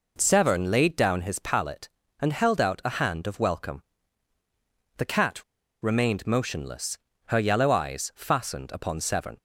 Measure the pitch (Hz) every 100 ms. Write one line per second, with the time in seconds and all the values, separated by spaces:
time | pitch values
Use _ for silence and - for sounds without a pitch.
0 | _ - - 196 160 90 92 113 170 -
1 | 104 90 92 95 - 120 76 - - _
2 | _ _ 147 143 233 185 101 95 120 -
3 | 131 82 92 - 107 82 - 69 _ _
4 | _ _ _ _ _ _ _ _ _ -
5 | - - 156 - _ _ _ _ 110 113
6 | 120 98 - 120 - 82 65 62 - -
7 | _ _ - 117 104 107 139 110 71 69
8 | - - - 139 - 69 67 - - 80
9 | - 90 - 57